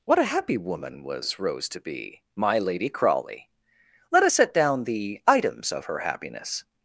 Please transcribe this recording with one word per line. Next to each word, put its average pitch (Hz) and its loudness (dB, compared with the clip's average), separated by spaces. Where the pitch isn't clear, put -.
What 311 4
a 349 4
happy 269 -2
woman 71 -6
was 67 -6
Rose 76 -4
to - -10
be 62 -12
my 104 2
Lady 95 -2
Crawley! 65 0
Let 370 8
us 359 4
set - 4
down 139 2
the 104 -6
items 110 2
of 67 -8
her 78 -4
happiness. - -8